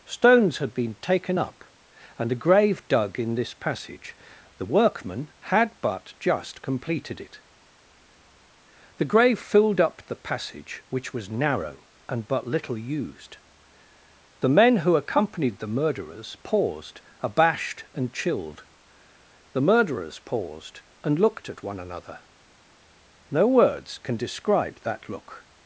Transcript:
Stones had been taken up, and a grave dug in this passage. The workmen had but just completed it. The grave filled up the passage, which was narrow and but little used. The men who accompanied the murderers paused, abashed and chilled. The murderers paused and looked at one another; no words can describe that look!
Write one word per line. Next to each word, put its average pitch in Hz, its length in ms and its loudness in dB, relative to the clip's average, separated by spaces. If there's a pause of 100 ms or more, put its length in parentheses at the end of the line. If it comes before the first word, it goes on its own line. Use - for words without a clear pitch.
Stones 240 520 6
had 131 160 -4
been 117 220 -2
taken 185 440 0
up, - 260 -6 (540)
and 117 140 0
a 120 100 -2
grave 196 460 4
dug 113 320 0
in 113 140 -2
this 117 200 -4
passage. - 640 -10 (420)
The 92 80 -6
workmen 139 760 0
had 220 420 0
but 98 380 -4
just - 420 -2
completed 135 580 -6
it. - 200 -18 (1600)
The 156 80 0
grave 226 340 4
filled 208 400 4
up - 220 0
the - 140 -8
passage, - 760 -10
which 131 240 -6
was 101 160 -8
narrow 110 560 -2 (220)
and 117 200 -6
but 131 200 -2
little 131 300 -4
used. 117 600 -10 (1000)
The 131 100 2
men 220 280 6
who 165 180 2
accompanied 147 640 -2
the 107 80 -8
murderers 110 680 -4
paused, 101 640 -4 (220)
abashed - 720 0
and 127 180 -4
chilled. 90 520 -4 (880)
The 131 100 0
murderers 147 560 2
paused 82 640 -8 (220)
and 147 140 2
looked 214 300 0
at - 160 -12
one 101 180 -8
another; 87 400 -12 (1080)
no 170 180 2
words 147 500 2
can - 180 -4
describe 117 680 -2
that - 280 -8
look! - 380 -14 (180)